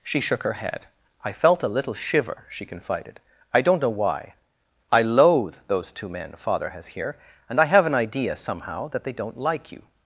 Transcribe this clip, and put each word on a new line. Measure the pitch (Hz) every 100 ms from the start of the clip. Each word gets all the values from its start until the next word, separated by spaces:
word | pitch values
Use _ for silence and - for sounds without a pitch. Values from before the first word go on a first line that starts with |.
She | - 147
shook | - 123
her | 110
head. | 110 104 - - _ _ _
"I | 107
felt | 101 160 175
a | 113
little | 113 139
shiver," | 107 - 160 117 - -
she | -
confided. | 101 - - 87 - - _ _ _
"I | 123
don't | 131 180
know | 131
why. | 104 101 71 - _ _ _ _ _ _
I | 117
loathe | 113 117 165 156 92 - -
those | 98 87
two | - 98
men | 87 80 80
father | - 90 -
has | 85 - 92
here, | 113 - - _ _
and | 127
I |
have | 156 196
an | 160
idea, | 135 113 135 113
somehow, | - - 87 85 85 147
that | 127
they | 135
don't | 117 107 -
like | 143 160 -
you." | - _ _